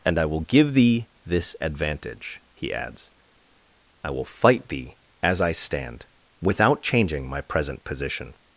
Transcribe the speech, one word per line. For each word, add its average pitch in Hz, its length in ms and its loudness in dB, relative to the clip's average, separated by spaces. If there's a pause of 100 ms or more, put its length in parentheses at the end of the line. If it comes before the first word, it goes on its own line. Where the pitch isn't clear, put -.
"And 87 140 2
I 82 80 2
will 78 160 -2
give 139 360 4
thee 120 320 4 (180)
this 85 340 -2
advantage," 76 800 -6 (120)
he - 200 -8
adds: - 380 -10 (920)
"I 73 100 -6
will 65 120 -4
fight - 460 2
thee 65 260 -10 (260)
as 90 200 2
I 85 100 2
stand, 65 540 -4 (340)
without 107 440 4
changing 78 440 0
my 69 140 -6
present 69 420 -4
position." 67 520 -8 (200)